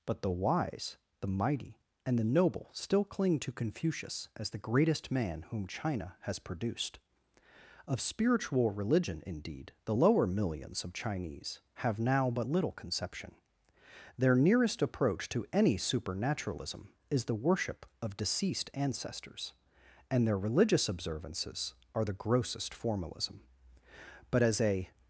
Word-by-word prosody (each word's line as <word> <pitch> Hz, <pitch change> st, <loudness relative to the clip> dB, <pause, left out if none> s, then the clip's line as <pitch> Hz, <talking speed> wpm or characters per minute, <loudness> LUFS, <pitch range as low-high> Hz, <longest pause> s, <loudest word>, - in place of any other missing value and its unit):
But -, -, -3 dB
the 100 Hz, -, 0 dB
wise, 90 Hz, +1 st, 0 dB, 0.2 s
the -, -, -4 dB
mighty, 110 Hz, +4 st, -1 dB, 0.3 s
and 125 Hz, -2 st, +2 dB
the 115 Hz, -, +1 dB
noble 165 Hz, +10 st, +3 dB
still 200 Hz, +1 st, +2 dB
cling 190 Hz, -6 st, +1 dB
to 130 Hz, -, -5 dB
Confucius 120 Hz, +7 st, -4 dB
as 110 Hz, -3 st, -4 dB
the 110 Hz, -, -8 dB
greatest 135 Hz, +8 st, +2 dB
man 90 Hz, -12 st, -2 dB
whom 105 Hz, -4 st, -4 dB
China 110 Hz, -, -4 dB
has -, -, -4 dB
produced. -, -, -5 dB, 0.9 s
Of 130 Hz, -5 st, -2 dB
spiritual 215 Hz, -, +2 dB
religion, 105 Hz, -, +1 dB
indeed, 75 Hz, -6 st, -10 dB
the -, -, -1 dB
lower -, -, +6 dB
millions 90 Hz, -4 st, -2 dB
of 90 Hz, -, -9 dB
Chinese 90 Hz, -8 st, -6 dB
have 115 Hz, -4 st, -1 dB
now 130 Hz, +2 st, +3 dB
but 120 Hz, -1 st, -1 dB
little 175 Hz, +9 st, +1 dB
conception; -, -, -5 dB, 0.8 s
their 130 Hz, 0 st, +6 dB
nearest 215 Hz, -, +5 dB
approach -, -, +1 dB
to -, -, -2 dB
any -, -, +5 dB
supernaturalism 120 Hz, +11 st, -2 dB, 0.2 s
is 135 Hz, -5 st, +1 dB
the 120 Hz, -4 st, -2 dB
worship 180 Hz, -, +1 dB, 0.2 s
of 100 Hz, -3 st, -6 dB
deceased 160 Hz, -, 0 dB
ancestors, 135 Hz, -3 st, -4 dB, 0.6 s
and 125 Hz, -4 st, +4 dB
their 105 Hz, -2 st, +3 dB
religious 160 Hz, -, +4 dB
observances 85 Hz, -5 st, -4 dB, 0.2 s
are 110 Hz, -, +1 dB
the 105 Hz, -, -3 dB
grossest 115 Hz, +1 st, 0 dB
formalism. 100 Hz, -9 st, -4 dB, 0.9 s
But 125 Hz, -1 st, +4 dB
as 115 Hz, -2 st, +5 dB
a 95 Hz, -5 st, +1 dB
115 Hz, 135 wpm, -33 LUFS, 100-140 Hz, 0.9 s, lower